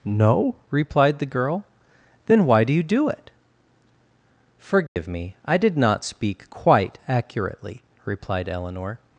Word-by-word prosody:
No," 110 - +2 0.2
replied 145 0 +3
the 145 - -2
girl. 140 +9 -3 0.6
Then 220 -3 +6
why 110 -5 +6
do 135 - 0
you 165 - +3
do 225 - +1
it?" - - -6 1.3
Forgive 155 - -1
me, 90 +1 -9
I 155 +5 +3
did 215 -4 +1
not 110 -7 +2
speak 100 -5 -6
quite - - +3
accurately," 125 -2 -5 0.2
replied 100 -2 -5
Eleanor. 90 +5 -8
125 Hz, 130 wpm, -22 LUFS, 100-165 Hz, 1.3 s, Then